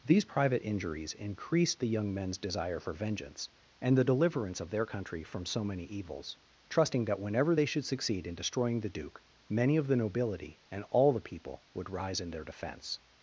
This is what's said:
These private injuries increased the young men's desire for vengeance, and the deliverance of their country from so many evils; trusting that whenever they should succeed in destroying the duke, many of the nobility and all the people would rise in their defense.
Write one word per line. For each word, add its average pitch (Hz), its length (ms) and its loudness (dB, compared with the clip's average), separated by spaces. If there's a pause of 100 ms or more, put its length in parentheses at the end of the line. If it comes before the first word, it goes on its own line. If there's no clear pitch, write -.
These 196 220 6
private 135 400 2
injuries 85 480 -2
increased 165 680 0
the 123 80 0
young 107 240 0
men's 95 280 -2
desire 90 400 -2
for - 120 -6
vengeance, 95 580 -6 (300)
and 127 160 6
the 131 80 6
deliverance 131 560 2
of 90 120 -6
their 107 140 2
country 92 380 -6
from 90 220 -6
so 110 180 -2
many 98 200 -4
evils; 80 540 -10 (320)
trusting 139 360 2
that 104 140 0
whenever 117 360 2
they 151 120 4
should 139 200 -2
succeed 104 400 -2
in 87 100 -6
destroying 117 440 -2
the 107 100 -2
duke, 76 320 -8 (280)
many 123 260 4
of 147 140 2
the 131 80 4
nobility 104 640 -2 (100)
and 98 200 -6
all 135 200 8
the 110 100 0
people 67 420 -12 (100)
would 92 180 -6
rise 95 300 -4
in 87 100 -6
their 80 140 -8
defense. - 560 -10 (220)